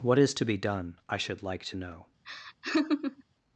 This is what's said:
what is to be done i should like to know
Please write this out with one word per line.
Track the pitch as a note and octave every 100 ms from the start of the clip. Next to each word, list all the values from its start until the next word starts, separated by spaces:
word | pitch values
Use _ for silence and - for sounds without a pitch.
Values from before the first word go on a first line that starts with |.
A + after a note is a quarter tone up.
what | A#2+ B2+
is | C#3
to | -
be | A2+ G2+
done | G#2 G2 F2 E2+ -
i | G2+
should | - F#2
like | G2 F#2
to | -
know | G2 F2+ E2+ - _ - - - _ - E4 D#4 D4 - - _ _ _